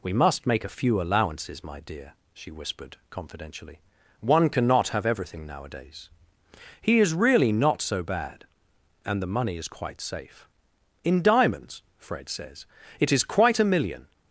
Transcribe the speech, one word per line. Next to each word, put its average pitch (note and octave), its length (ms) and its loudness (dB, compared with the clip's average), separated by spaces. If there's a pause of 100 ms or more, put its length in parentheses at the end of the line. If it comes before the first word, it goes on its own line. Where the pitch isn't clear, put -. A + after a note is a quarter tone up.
"We F#2 100 -4
must D3 340 2
make A#2 160 0
a G2 60 -10
few A2+ 320 0
allowances, F2 600 -2
my C#2+ 160 -12
dear," C#2 340 -14 (200)
she - 180 -16
whispered, D2 460 -12 (120)
confidentially. D#2 720 -14 (400)
"One D3+ 300 4
cannot A#2+ 400 2
have G#2+ 160 -2
everything F2+ 400 -4
nowadays. C#2+ 640 -14 (720)
He A3+ 200 4
is F3 140 4
really F#3 380 4
not B2 300 2
so F#2 220 -2
bad, E2 420 -8 (600)
and G2+ 160 -2
the F2+ 40 -4
money G2 320 -2
is E2+ 100 -10
quite - 320 -12
safe. - 480 -12 (560)
In F3 180 2
diamonds, E3+ 600 2 (160)
Fred - 300 -10
says. - 380 -12 (340)
It D3 120 2
is C3+ 120 2
quite A#3 340 4
a G#3+ 60 4
million." C#3+ 420 0 (240)